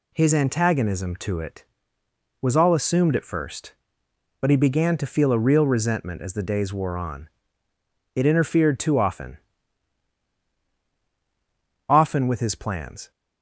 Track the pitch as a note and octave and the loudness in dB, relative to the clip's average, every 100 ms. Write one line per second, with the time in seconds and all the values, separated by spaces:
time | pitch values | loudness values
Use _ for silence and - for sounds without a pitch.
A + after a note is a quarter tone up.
0 | _ - D#3+ D3+ C3+ D#3+ F3 D3 A2 F#2 | _ 0 2 2 0 2 0 2 0 -2
1 | F#2 F2 - E2+ D#2 - _ _ _ _ | -4 -6 -4 -4 -6 -12 _ _ _ _
2 | _ _ _ _ C3 C3+ F3 D#3+ - F3 | _ _ _ _ 0 2 4 2 0 2
3 | F3 B2+ - F2 C#2 - - _ _ _ | 2 0 -4 -8 -8 -12 -18 _ _ _
4 | _ _ _ _ C3+ C#3+ C#3 C#3+ E3+ D#3+ | _ _ _ _ 0 2 2 2 0 -2
5 | C#3 - C#3+ A#2 A#2+ D3+ C#3+ A#2+ A2+ A2 | -2 0 2 2 2 2 2 0 0 -4
6 | F2 E2 F#2 G#2 F#2+ G#2 F#2+ G2 F#2 F2 | -6 -10 -8 -6 -4 -2 -2 -4 -4 -4
7 | E2+ C#2 D2 _ _ _ _ _ _ _ | -6 -10 -16 _ _ _ _ _ _ _
8 | _ - C3+ D#3+ D#3 E3 D#3 C3+ - C#3 | _ 0 2 2 2 2 2 2 0 2
9 | G2 - B1+ C2 _ _ _ _ _ _ | 0 -2 -16 -16 _ _ _ _ _ _
10 | _ _ _ _ _ _ _ _ _ _ | _ _ _ _ _ _ _ _ _ _
11 | _ _ _ _ _ _ _ _ - D3 | _ _ _ _ _ _ _ _ 2 4
12 | D#3+ D3 B2+ B2 A2+ - A2+ F2+ C2+ - | 4 0 0 0 -2 -4 -6 -8 -8 -16
13 | - _ _ _ | -20 _ _ _